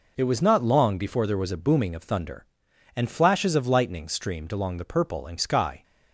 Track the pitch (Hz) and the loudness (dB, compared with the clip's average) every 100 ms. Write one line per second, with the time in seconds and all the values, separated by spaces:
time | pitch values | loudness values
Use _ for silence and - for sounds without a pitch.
0 | _ - 127 117 185 214 117 139 120 95 | _ -4 0 2 4 4 4 4 4 2
1 | 98 123 107 101 92 87 107 156 98 82 | -2 -2 0 0 -2 -2 2 2 0 -6
2 | - 101 76 67 _ _ _ _ _ - | -4 -4 -4 -12 _ _ _ _ _ -4
3 | 120 - 170 196 196 151 123 127 120 87 | -4 2 4 4 0 0 2 2 2 -6
4 | 80 - - 85 80 101 95 87 85 165 | -8 -8 -6 -6 -6 -4 -4 -6 -4 -2
5 | 165 80 69 85 - 135 80 67 _ _ | -2 -4 -8 -8 -2 0 -2 -6 _ _
6 | _ | _